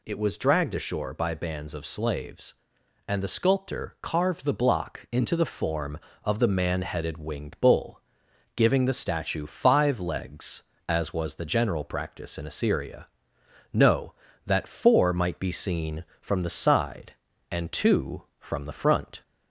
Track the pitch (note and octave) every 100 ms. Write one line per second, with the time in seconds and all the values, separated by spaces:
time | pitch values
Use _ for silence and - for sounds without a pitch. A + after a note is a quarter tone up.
0 | - G2+ G#2 F#2+ C3 E3+ D3 F2+ - D#2+
1 | C2+ D2 E2+ E2 E2 D2+ D2+ D2+ - -
2 | A#2 D#2+ A#1+ - - - _ _ _ _
3 | - G2+ F#2+ - F3+ G3 - B1+ C2+ _
4 | - E3+ F#3 F3+ C#3 A2 A#3+ E2+ - -
5 | - B2 A#2 E3 E3 - F2 D#2 D2 D2
6 | - _ - G#2+ A#2 F#2+ F2+ F#2 F2 F2
7 | D#2+ D#2 D2+ D2 D2 - B2+ F2+ - -
8 | _ _ _ _ _ - A2+ C3 B2+ B2
9 | - E2 D2+ D#2 D2 - B2+ C#3 D3 A#2+
10 | F2 D2 B1+ D2+ - - _ _ - E2+
11 | D#2+ E2 D#2 - E2 A#2 A#2 D#2+ D2 D2
12 | D#2 - - - D2+ - A2+ D#2+ C2+ -
13 | - _ _ _ _ - _ G#2 C3 D2+
14 | F2 _ _ _ - F#2+ - - A#3+ G#3
15 | F2+ F2 F2+ - F#2 - - E2+ D#2+ D#2
16 | - _ - F#2+ E2+ - - B2 C#2+ -
17 | - _ _ _ _ F2 E2+ - A3 G2+
18 | C2+ D2+ _ _ - D2 C#2+ - D3+ G2+
19 | - - _ _ _